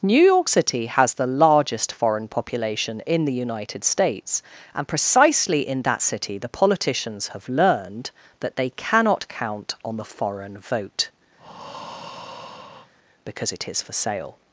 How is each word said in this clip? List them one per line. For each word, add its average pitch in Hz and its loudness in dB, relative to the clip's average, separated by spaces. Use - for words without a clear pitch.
New 220 6
York 370 6
City 127 2
has 123 2
the 127 0
largest 147 4
foreign 110 0
population 110 -4
in 165 2
the 139 0
United 113 -6
States, - 0
and 143 -4
precisely 196 4
in 131 -2
that 120 0
city - -4
the 107 -8
politicians 135 0
have - -12
learned 127 2
that - -6
they 131 0
cannot 220 2
count 107 -6
on 113 -6
the 107 -6
foreign 101 -6
vote, 104 -4
because - -6
it - -8
is - -6
for - -14
sale. 90 -4